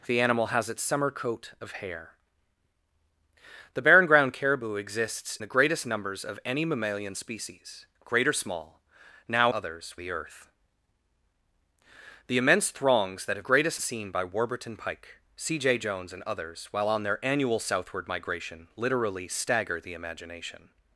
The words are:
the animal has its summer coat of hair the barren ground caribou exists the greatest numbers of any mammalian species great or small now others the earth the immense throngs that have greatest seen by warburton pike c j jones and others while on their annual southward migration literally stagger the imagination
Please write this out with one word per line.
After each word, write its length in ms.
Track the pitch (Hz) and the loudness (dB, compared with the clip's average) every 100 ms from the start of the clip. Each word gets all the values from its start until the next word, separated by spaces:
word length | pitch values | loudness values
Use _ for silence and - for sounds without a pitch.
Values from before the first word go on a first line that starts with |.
| - | 0
the 120 | 120 | 2
animal 280 | 120 120 110 | 4 4 2
has 220 | 120 113 | 0 0
its 120 | 113 | -4
summer 300 | - 147 139 | -2 0 0
coat 420 | 135 123 117 - - | -2 -4 -4 -8 -14
of 120 | 110 | -14
hair 400 | - 98 85 80 _ _ _ _ _ _ _ _ _ _ _ _ _ - - - | -10 -8 -10 -12 _ _ _ _ _ _ _ _ _ _ _ _ _ -20 -20 -8
the 80 | - | 2
barren 240 | 143 180 175 | 8 8 10
ground 260 | 151 131 | 8 6
caribou 420 | - 139 139 113 | 2 0 2 0
exists 640 | 104 101 107 110 - - - | -4 -4 -2 -2 -4 -10 -10
the 60 | 107 | 0
greatest 400 | 127 147 165 123 | 4 4 2 -2
numbers 380 | 107 98 95 | -4 -4 -6
of 140 | 107 104 | -8 -8
any 180 | 123 135 | -4 -2
mammalian 520 | 165 139 107 101 101 | 0 0 0 -2 -6
species 720 | 95 - 110 - 90 - - - _ | -8 -10 -10 -10 -14 -18 -20 -20 _
great 220 | - 120 131 | -2 2 2
or 60 | |
small 500 | 143 - 85 78 _ _ _ - - - | 0 -4 -6 -8 _ _ _ -20 -20 -2
now 240 | 117 120 | 4 4
others 460 | 107 87 82 - - | 2 -6 -10 -14 -10
the 140 | 90 | -6
earth 380 | 87 73 - - _ _ _ _ _ _ _ _ _ _ _ _ _ _ - - - - | -6 -8 -18 -20 _ _ _ _ _ _ _ _ _ _ _ _ _ _ -20 -20 -20 -2
the 80 | 127 | 2
immense 340 | 131 185 - | 4 4 2
throngs 540 | - 139 123 95 95 | 2 4 4 4 -4
that 100 | - | -6
have 100 | 101 | -6
greatest 400 | 110 131 160 - | 2 4 4 -2
seen 320 | - 117 101 | -6 -6 -4
by 140 | 90 | -4
warburton 520 | 92 98 117 120 120 107 | -2 -2 -2 -4 -10 -8
pike 440 | 95 80 - - _ - | -8 -8 -14 -20 _ -10
c 240 | - 160 | -6 0
j 180 | 131 123 | 2 2
jones 340 | 113 95 90 | 0 -4 -8
and 120 | 92 | -10
others 460 | - 98 82 85 - | -6 -6 -8 -12 -6
while 160 | 101 104 | 0 2
on 160 | 107 | 2
their 200 | 104 101 | 0 -2
annual 360 | 131 143 131 113 | 0 0 2 0
southward 480 | - 95 - 95 87 | 0 -2 -2 -8 -6
migration 600 | 90 90 87 - 82 80 - | -6 -4 -8 -8 -14 -18 -6
literally 520 | 120 127 110 92 90 | -2 0 0 -4 -8
stagger 520 | - - 117 92 85 | -6 0 0 0 -6
the 140 | 90 | -6
imagination 760 | 85 85 82 82 85 - 82 85 _ _ | -10 -10 -10 -12 -12 -14 -16 -20 _ _